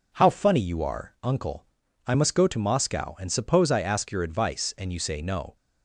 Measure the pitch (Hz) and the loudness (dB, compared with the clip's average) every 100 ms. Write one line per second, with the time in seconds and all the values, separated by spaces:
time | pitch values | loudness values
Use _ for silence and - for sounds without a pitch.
0 | _ - 185 - 202 170 90 82 71 57 | _ 4 4 6 2 2 0 -2 -2 -4
1 | - _ 120 131 82 71 _ _ _ _ | -12 _ -4 -2 -4 -8 _ _ _ _
2 | - 131 151 - 185 117 104 131 - 80 | 0 2 2 4 2 2 0 0 0 -4
3 | - 82 92 - 107 175 160 117 87 104 | -6 -8 -4 -4 2 2 4 2 0 -2
4 | - 98 82 85 104 67 - - 95 87 | -2 -4 -2 -2 -2 -2 -8 -6 -6 -4
5 | - 76 87 95 - _ _ _ | -4 -4 -4 -4 -6 _ _ _